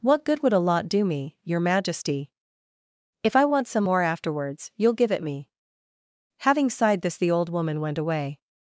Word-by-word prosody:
"What 290 Hz, +5 st, +3 dB
good 300 Hz, 0 st, 0 dB
would 260 Hz, -, +4 dB
a 190 Hz, -, +5 dB
lot 175 Hz, -1 st, +1 dB
do 205 Hz, +1 st, +2 dB
me, 150 Hz, -4 st, -4 dB
your 170 Hz, -1 st, -2 dB
Majesty? 170 Hz, -6 st, -1 dB, 0.9 s
if 220 Hz, +1 st, +1 dB
I 270 Hz, +2 st, +7 dB
want 280 Hz, -3 st, +1 dB
some 220 Hz, -4 st, 0 dB
more 185 Hz, -2 st, +2 dB
afterwards, 155 Hz, -4 st, -3 dB
you'll 230 Hz, +2 st, +4 dB
give 240 Hz, -1 st, +1 dB
it -, -, 0 dB
me." 145 Hz, -3 st, -8 dB, 0.9 s
Having 275 Hz, 0 st, +3 dB
sighed 215 Hz, -4 st, +2 dB
this 175 Hz, -2 st, -3 dB
the 175 Hz, -2 st, +1 dB
old 170 Hz, 0 st, +1 dB
woman 160 Hz, -3 st, -3 dB
went 155 Hz, 0 st, -4 dB
away. 150 Hz, -3 st, -3 dB
175 Hz, 190 wpm, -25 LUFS, 155-225 Hz, 0.9 s, I